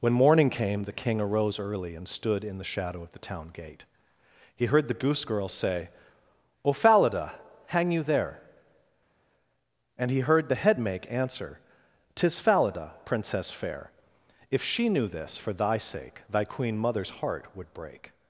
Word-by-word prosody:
When 120 0 +3
morning 145 +4 +7
came 100 -4 -2
the 100 - -8
King 115 -4 -1
arose 105 0 0
early 100 -4 -5
and 85 +2 -12
stood 105 -1 -2
in 105 -3 -7
the 95 - -6
shadow 90 -3 -5
of 85 - -17
the - - -14
town 80 +2 -9
gate. 80 -3 -15 0.7
He 120 - 0
heard 150 +5 +4
the 125 0 -4
goose 145 +1 +1
girl 105 -7 -3
say, 90 -1 -3 0.7
"O 140 - +4
Falada, 215 +8 +5 0.4
hang 175 0 +3
you 165 -1 +1
there?" 150 -1 -1 1.6
and 125 0 -1
he 135 +1 +2
heard 155 +4 +4
the 130 - 0
head 215 +2 +5
make 95 -3 -4
answer: 130 +1 -4 0.6
"'Tis - - +2
Falada, - - +2
Princess - - -3
fair. - - -8 0.6
If - - +1
she 235 -1 +2
knew 135 - +1
this, 80 -3 -9
for - - -5
thy - - 0
sake - - -6
Thy 105 0 +1
queen 115 -1 -4
mother's 110 -4 -1
heart - - -6
would - - -14
break." - - -15
115 Hz, 165 wpm, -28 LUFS, 100-140 Hz, 1.6 s, morning